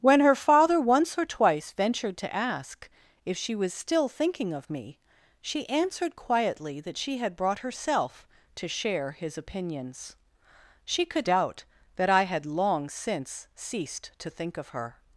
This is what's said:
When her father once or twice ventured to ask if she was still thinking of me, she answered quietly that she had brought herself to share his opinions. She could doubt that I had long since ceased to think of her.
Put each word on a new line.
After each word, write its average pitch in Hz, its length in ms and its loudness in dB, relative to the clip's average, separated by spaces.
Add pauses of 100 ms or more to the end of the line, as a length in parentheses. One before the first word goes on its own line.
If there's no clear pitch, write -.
When 269 180 8
her 285 140 8
father 311 480 6
once 254 340 4
or 339 120 0
twice 160 440 2
ventured 208 460 -2
to - 180 -8
ask 196 540 -6 (340)
if 180 140 -4
she - 160 -6
was 196 180 -2
still 320 380 0
thinking 294 420 -2
of 143 180 -8
me, 135 300 -8 (420)
she - 280 -8
answered 330 460 -2
quietly 156 640 -2
that 156 160 -10
she 277 220 -4
had 208 160 -4
brought 190 240 -2
herself 247 680 -4 (280)
to - 120 -8
share 160 440 -4
his 156 260 -8
opinions. 151 800 -8 (680)
She - 220 -2
could 311 220 -2
doubt 180 420 0 (300)
that 185 160 0
I 190 140 6
had 170 200 -4
long 156 440 0
since - 680 -8
ceased - 640 -8
to 165 100 -12
think 165 280 -8
of 151 120 -10
her. 117 280 -8 (200)